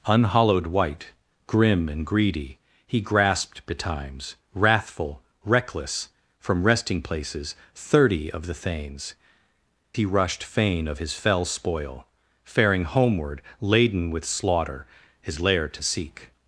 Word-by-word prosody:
Unhallowed 110 Hz, -4 st, +4 dB
wight, 85 Hz, -4 st, -2 dB, 0.3 s
grim 110 Hz, -7 st, +3 dB
and 75 Hz, +1 st, -6 dB
greedy, 85 Hz, -8 st, -1 dB, 0.3 s
he 120 Hz, -, -1 dB
grasped 100 Hz, -4 st, +1 dB
betimes, 70 Hz, -4 st, -7 dB, 0.2 s
wrathful, 100 Hz, -9 st, +1 dB, 0.2 s
reckless, -, -, 0 dB, 0.3 s
from 90 Hz, -, -1 dB
resting 115 Hz, -5 st, +2 dB
places, 75 Hz, -1 st, -7 dB, 0.2 s
thirty 100 Hz, -, +3 dB
of 85 Hz, 0 st, -9 dB
the 85 Hz, -, -5 dB
thanes, 75 Hz, -7 st, -8 dB, 0.8 s
he 110 Hz, -, -1 dB
rushed 95 Hz, -1 st, 0 dB
fain 90 Hz, -8 st, 0 dB
of 75 Hz, -1 st, -6 dB
his 80 Hz, -1 st, -5 dB
fell 100 Hz, -5 st, +1 dB
spoil, 75 Hz, -8 st, -5 dB, 0.4 s
faring 95 Hz, -3 st, +3 dB
homeward, 90 Hz, -, 0 dB, 0.2 s
laden 100 Hz, -5 st, +3 dB
with 80 Hz, 0 st, -5 dB
slaughter, 80 Hz, -6 st, -1 dB, 0.3 s
his 75 Hz, -, -8 dB
lair 90 Hz, -4 st, +2 dB
to -, -, -14 dB
seek. -, -, -4 dB
90 Hz, 120 wpm, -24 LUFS, 75-105 Hz, 0.8 s, Unhallowed